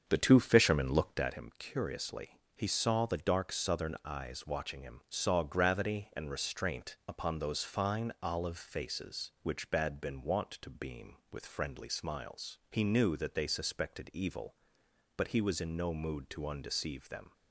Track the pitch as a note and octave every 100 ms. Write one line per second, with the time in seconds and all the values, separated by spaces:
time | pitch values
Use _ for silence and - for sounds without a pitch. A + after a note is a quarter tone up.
0 | _ E2 - C3 - A#2 - D2+ C2 C#2+
1 | - - B1+ - A#1 _ - C#3 F2+ -
2 | - - - - _ - G2+ - A#2 A2+
3 | A#2 E2+ - F#2 F#2+ - - E2 D#2+ -
4 | D#2 C#2+ B1+ C2 - D2 - C2+ C2+ A#1
5 | _ - - F2+ D2+ F2+ F2+ F#2+ G2+ G#2+
6 | G2+ - D#2 C#2 - - F#2 B1+ - -
7 | - - E2+ D#2+ D2 - - - G2 G#2+
8 | A#2 - F2 E2+ F2 F2 - - B1+ -
9 | - - - _ E2 C#2 - D#2+ D#2 C#2+
10 | D2 C2+ C#2 G2 - - - B2 C2 A#1+
11 | G#1 - _ - - - D2 - - -
12 | E2 D2 A1+ - - - _ A2+ G#2 A2+
13 | G#2+ D2+ D2+ - D#2 - - - D2+ -
14 | - E2 F#2 - A1 _ _ _ _ _
15 | _ - F#2+ A#2 G2+ E2+ E2 E2 F2 D#2+
16 | D#2 D2+ C2+ - D2 C#2+ A#1+ - D#2 C2+
17 | - G#1+ - _ _